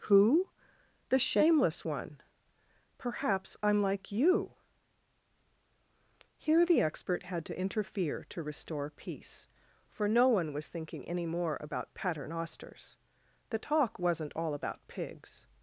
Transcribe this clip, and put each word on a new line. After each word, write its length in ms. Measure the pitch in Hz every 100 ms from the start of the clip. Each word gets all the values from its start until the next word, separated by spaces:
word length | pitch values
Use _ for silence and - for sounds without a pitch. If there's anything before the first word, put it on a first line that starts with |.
"Who? 440 | - 202 208 311 381 _ _ _ _ _ _
The 100 | 262
shameless 680 | - - 311 311 180 -
one! 380 | 165 139 90 147 _ _ _ _ _ _ _ _
Perhaps 600 | 247 220 277 190 - -
I'm 200 | 208 208
like 300 | 196 196 -
you" 420 | 208 311 247 110 _ _ _ _ _ _ _ _ _ _ _ _ _ _ _ _ _ - _
Here 280 | - 330
the 160 | 349 311
expert 420 | 156 - - 180
had 220 | - 175
to 140 | 160 170
interfere 680 | 190 220 202 - 160 117 151
to 120 | -
restore 460 | 147 143 - 151 143
peace, 580 | - - 147 - - - _ _ _ _
for 200 | - 208
no 200 | 226 262
one 240 | 214 160
was 140 | 143 -
thinking 380 | 170 160 156 -
any 180 | 180
more 320 | 170 170 170 147
about 340 | 151 135 -
paternosters 1000 | - 190 156 123 165 165 - - - - - _ _ _ _ _
the 100 | 220
talk 380 | - 311 254 -
wasn't 340 | 175 165 151
all 180 | - 165
about 340 | 147 117 - -
pigs. 600 | - 147 - - - - _